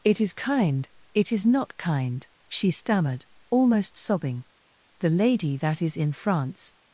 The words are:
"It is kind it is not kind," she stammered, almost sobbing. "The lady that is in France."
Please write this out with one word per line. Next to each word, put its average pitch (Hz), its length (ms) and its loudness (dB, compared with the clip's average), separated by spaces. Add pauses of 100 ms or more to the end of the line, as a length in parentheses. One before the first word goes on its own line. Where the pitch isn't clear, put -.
"It 214 160 4
is 208 140 0
kind 175 560 0 (260)
it 208 180 2
is 208 140 0
not 247 300 2
kind," 131 500 -2 (220)
she - 220 0
stammered, 151 560 0 (240)
almost 240 460 2
sobbing. 135 480 -4 (560)
"The 170 100 0
lady 180 480 2
that 156 240 -2
is 160 140 -2
in 151 160 -2
France." 156 600 -4 (220)